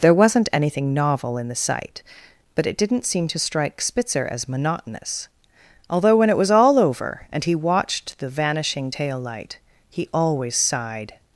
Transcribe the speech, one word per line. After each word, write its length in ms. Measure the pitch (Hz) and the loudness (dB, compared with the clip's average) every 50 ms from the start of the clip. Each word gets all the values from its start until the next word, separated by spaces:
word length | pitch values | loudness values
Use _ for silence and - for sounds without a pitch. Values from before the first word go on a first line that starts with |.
There 120 | 160 165 170 | 8 6 8
wasn't 360 | 180 214 220 - 247 214 - | 8 6 6 6 2 2 2
anything 420 | - 147 147 147 - 139 139 139 135 | 0 0 0 0 -2 -2 -2 0 0
novel 440 | 147 147 147 143 127 - 120 120 | 2 2 0 0 0 -2 -6 -6
in 100 | 123 120 | -6 -6
the 80 | 120 120 | -8 -6
sight, 480 | - - - 127 117 - - _ - _ - - - - - _ _ _ _ _ | -4 -4 -4 -4 -4 -6 -12 _ -20 _ -20 -20 -20 -20 -20 _ _ _ _ _
but 120 | - 160 | -2 -2
it 100 | - - | -2 0
didn't 280 | - 208 202 247 247 - | -2 0 0 0 -2 -2
seem 240 | - - 185 170 | -2 -2 -2 -2
to 120 | 160 - 160 | -2 -4 -6
strike 420 | - - - 160 147 143 _ - | -6 -4 -2 -2 -2 -2 _ -6
Spitzer 460 | - - _ 247 240 - - 143 127 - | -8 -4 _ -4 -4 -2 -4 -4 -4 -4
as 180 | - 120 - 131 | -6 -8 -8 -6
monotonous 800 | 131 135 143 156 170 - _ 113 110 - - - - - - _ _ _ _ _ _ _ _ _ _ _ _ _ | -6 -4 -2 -2 -4 -4 _ -12 -14 -12 -10 -10 -10 -10 -12 _ _ _ _ _ _ _ _ _ _ _ _ _
although, 280 | 165 180 180 220 220 | -2 2 4 4 6
when 120 | 220 220 220 | 6 4 4
it 80 | 202 | 4
was 140 | - 196 190 | 2 2 4
all 280 | 214 220 240 269 285 262 | 6 6 6 8 6 6
over 420 | 208 147 123 - - - - - - _ | 4 4 2 -2 -6 -8 -8 -10 -14 _
and 140 | - 151 - | -6 -4 -2
he 100 | 165 170 | 0 -2
watched 640 | 156 156 170 180 196 - - - - _ - - _ | 0 0 0 0 0 0 -2 -6 -8 _ -14 -12 _
the 100 | 143 131 | -10 -6
vanishing 640 | 131 151 151 151 151 156 151 - - 143 135 131 | -4 -2 -2 -2 -2 -2 -4 -4 -4 -4 -6 -6
tail 300 | - - 147 143 135 127 | -6 -6 -6 -4 -4 -6
light, 400 | 123 120 113 107 - - - - _ _ _ _ _ _ | -8 -8 -10 -12 -14 -16 -18 -20 _ _ _ _ _ _
he 200 | - - 156 - | -8 -8 -6 -2
always 440 | - 156 165 160 151 135 127 120 - | 0 0 0 2 0 -2 -2 -4 -2
sighed. 560 | - - - 147 127 117 113 110 110 107 107 - _ _ _ _ | -2 -2 -2 -2 -4 -6 -8 -10 -10 -10 -12 -16 _ _ _ _